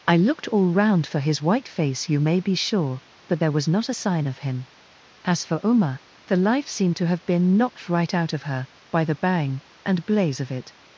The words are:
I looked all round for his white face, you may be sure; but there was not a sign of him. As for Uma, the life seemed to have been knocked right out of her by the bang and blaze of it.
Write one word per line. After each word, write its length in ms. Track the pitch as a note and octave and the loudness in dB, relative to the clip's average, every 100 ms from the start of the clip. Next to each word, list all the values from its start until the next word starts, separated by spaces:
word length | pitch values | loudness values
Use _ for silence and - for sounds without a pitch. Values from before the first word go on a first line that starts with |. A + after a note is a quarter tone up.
| - | 4
I 100 | E3+ | 4
looked 300 | G3+ D#4+ - | 4 0 -2
all 220 | G#3+ F#3 | 2 2
round 380 | F3+ G#3+ F#3 D3 | 2 4 2 0
for 120 | D3+ | -2
his 220 | C#3 D3+ | -2 0
white 260 | D3+ A#3+ - | 0 0 -2
face, 420 | - D3 C3 - | -2 -2 -2 -2
you 100 | D3 | 0
may 200 | D3+ F3+ | 2 0
be 160 | F#3 | 0
sure; 460 | F3+ - G#3 C#3+ B2+ - - - | -2 0 -2 -2 -4 -12 -20 -6
but 140 | D#3+ | 0
there 120 | D#3+ | 2
was 180 | D3 C#3+ | 2 2
not 200 | F#3 A#3 | 0 0
a 60 | |
sign 340 | A#3+ G#3+ E3+ C#3+ | -4 -2 -2 -2
of 120 | C3 | -4
him. 280 | C#3 B2+ B2+ - - - - - | -6 -6 -8 -18 -20 -20 -20 -8
As 200 | - E3+ | -2 -2
for 160 | - D#3+ | -2 -2
Uma, 380 | G#3 A#3+ D#3 C3+ - - - | 2 2 2 -2 -12 -20 -2
the 100 | F#3 | 0
life 320 | F#3+ C4 C#4+ | 2 0 -4
seemed 280 | - F#3 E3+ | -2 0 0
to 100 | E3+ | -2
have 180 | F3 - | -2 0
been 300 | F3 F3+ G3 | 0 4 2
knocked 320 | B3 - - | 0 -4 -4
right 240 | E3+ E3+ | -2 0
out 200 | F3+ E3 | -2 -2
of 120 | D3 | -4
her 220 | D3+ C3 C3 - - | -6 -6 -8 -14 -4
by 140 | E3 | -2
the 120 | D#3+ D#3 | 0 0
bang 460 | F#3 F3+ C#3+ C3+ - - - | 0 0 -2 -4 -10 -10 -2
and 180 | F#3 E3 | -2 0
blaze 340 | G#3+ F3 C3 | 0 2 -2
of 100 | C3 | -6
it. 240 | C3 - - - | -6 -10 -20 -20